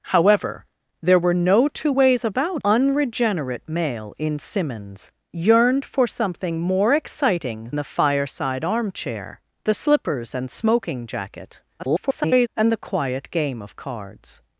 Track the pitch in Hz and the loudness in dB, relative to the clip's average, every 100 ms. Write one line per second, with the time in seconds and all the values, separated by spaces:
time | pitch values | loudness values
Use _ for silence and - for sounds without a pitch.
0 | - 180 180 208 110 - _ _ _ _ | 2 4 6 4 0 -10 _ _ _ _
1 | 160 185 175 180 175 208 285 - 302 269 | 4 4 4 2 4 4 4 0 0 4
2 | 262 247 226 220 330 359 233 226 277 277 | 4 4 0 -2 -2 -2 2 2 2 2
3 | 269 220 233 185 127 123 - 160 160 117 | -2 0 0 0 -4 -6 -4 -2 -2 -4
4 | 107 - 156 147 - 202 156 113 101 98 | -8 -4 -4 -2 -2 -2 -2 -4 -10 -14
5 | - _ _ 170 175 226 240 269 - - | -18 _ _ -2 4 6 4 2 -2 0
6 | 240 - 202 170 175 165 175 185 208 294 | 0 0 -4 -2 -4 -2 0 2 2 2
7 | - - 262 175 120 110 113 147 143 - | -2 -2 0 0 -2 -6 -6 -6 -4 0
8 | 151 143 139 - 143 131 160 226 214 - | 2 2 -2 -4 -4 -2 -2 -2 -4 -4
9 | - 110 92 - _ _ - 214 - 294 | -6 -6 -8 -16 _ _ -2 0 2 2
10 | - 139 117 127 127 - 220 233 - 131 | 2 -4 -4 -4 -4 -2 0 0 0 -8
11 | 117 117 98 - 92 - _ _ - 151 | -6 -6 -8 -12 -16 -18 _ _ -2 -2
12 | - - - 254 240 - 226 220 - 180 | -2 -2 0 2 0 0 0 0 -4 -2
13 | 135 131 - 170 147 123 101 - 139 117 | -2 -4 -4 -4 -2 -6 -12 -12 -10 -8
14 | 98 101 - - _ | -10 -14 -20 -20 _